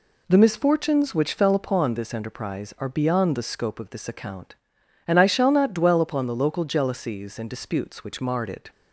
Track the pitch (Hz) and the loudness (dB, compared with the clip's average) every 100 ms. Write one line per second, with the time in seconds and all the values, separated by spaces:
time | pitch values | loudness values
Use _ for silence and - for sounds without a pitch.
0 | _ _ _ 185 220 - 277 302 - 294 | _ _ _ 6 6 4 2 2 2 0
1 | 285 160 151 - 196 196 - 190 139 117 | 2 -2 -2 2 2 2 0 0 0 -2
2 | 113 113 110 - 104 98 104 - 135 156 | -4 -6 -6 -8 -8 -6 -10 -8 -6 -2
3 | 151 180 185 123 - - 117 - 104 - | 0 2 2 0 -4 -6 -6 -6 -12 -10
4 | - - 113 95 - - _ _ _ _ | -10 -10 -10 -10 -14 -20 _ _ _ _
5 | - 170 196 - 254 285 277 165 175 170 | 0 4 4 4 4 4 0 2 2 4
6 | 160 143 127 120 147 175 156 156 131 123 | 0 -2 -4 0 -2 -2 -2 -2 -2 -4
7 | - 101 101 - 113 123 - 156 - - | -8 -8 -10 -10 -10 -10 -4 -4 -4 -12
8 | 104 - 127 123 107 90 - _ _ | -14 -8 -4 -4 -6 -8 -14 _ _